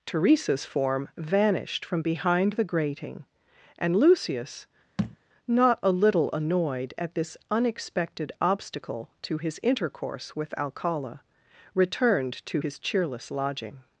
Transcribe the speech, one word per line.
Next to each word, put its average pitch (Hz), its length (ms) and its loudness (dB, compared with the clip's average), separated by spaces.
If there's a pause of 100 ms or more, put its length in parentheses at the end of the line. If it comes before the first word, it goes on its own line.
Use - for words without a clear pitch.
Teresa's 175 600 2
form 135 520 -2
vanished 180 680 0
from 170 180 -2
behind 175 520 2
the 220 120 0
grating, 151 600 -4 (520)
and 170 200 0
Lucius, 202 720 2 (800)
not 240 360 4
a 190 80 4
little 180 400 4
annoyed 151 680 0
at 170 160 -4
this - 240 -4 (140)
unexpected 208 800 -2 (100)
obstacle 156 680 -2 (120)
to 156 160 -4
his 156 240 -6
intercourse - 760 -2
with 151 220 -6
Alcala, 143 640 -4 (520)
returned 185 720 2
to 147 160 -2
his 143 220 -4
cheerless 151 520 -2
lodging. 135 520 -4 (160)